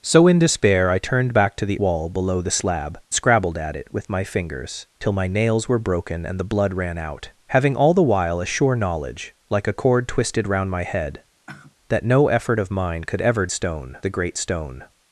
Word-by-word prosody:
So 165 Hz, +1 st, +7 dB
in 175 Hz, -1 st, +7 dB
despair 100 Hz, -, +4 dB
I 90 Hz, -, +3 dB
turned 125 Hz, +5 st, 0 dB
back 105 Hz, -4 st, +3 dB
to -, -, -3 dB
the 100 Hz, -1 st, -3 dB
wall 85 Hz, -4 st, -1 dB
below 90 Hz, 0 st, -2 dB
the 95 Hz, -, -5 dB
slab, -, -, -1 dB
scrabbled 85 Hz, -2 st, +3 dB
at 75 Hz, -2 st, -7 dB
it -, -, -12 dB
with -, -, -7 dB
my 95 Hz, 0 st, -2 dB
fingers, 80 Hz, -9 st, -7 dB
till 105 Hz, -, -1 dB
my 95 Hz, -1 st, -1 dB
nails 110 Hz, +4 st, 0 dB
were 120 Hz, -2 st, +2 dB
broken 85 Hz, -5 st, -4 dB
and 90 Hz, +2 st, -7 dB
the 95 Hz, 0 st, -5 dB
blood 100 Hz, -3 st, 0 dB
ran 90 Hz, -2 st, -4 dB
out; 80 Hz, -3 st, -9 dB, 0.2 s
having 135 Hz, 0 st, +3 dB
all 145 Hz, +5 st, +6 dB
the 190 Hz, -, +4 dB
while 90 Hz, -, +2 dB
a -, -, -6 dB
sure 135 Hz, -3 st, +2 dB
knowledge, 85 Hz, -10 st, -5 dB, 0.2 s
like 105 Hz, +1 st, -1 dB
a 105 Hz, -, 0 dB
cord 125 Hz, +1 st, +2 dB
twisted 115 Hz, -4 st, -1 dB
round 95 Hz, -1 st, -1 dB
my 90 Hz, -1 st, -3 dB
head, -, -, -5 dB, 0.7 s
that -, -, 0 dB
no 130 Hz, +5 st, +5 dB
effort 120 Hz, 0 st, +1 dB
of 100 Hz, -3 st, -2 dB
mine 90 Hz, -4 st, -4 dB
could -, -, -5 dB
ever 110 Hz, -6 st, +2 dB
stone 75 Hz, -8 st, -5 dB
the 95 Hz, 0 st, -4 dB
great 90 Hz, -2 st, -3 dB
stone. 75 Hz, -7 st, -5 dB
95 Hz, 210 wpm, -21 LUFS, 85-115 Hz, 0.7 s, So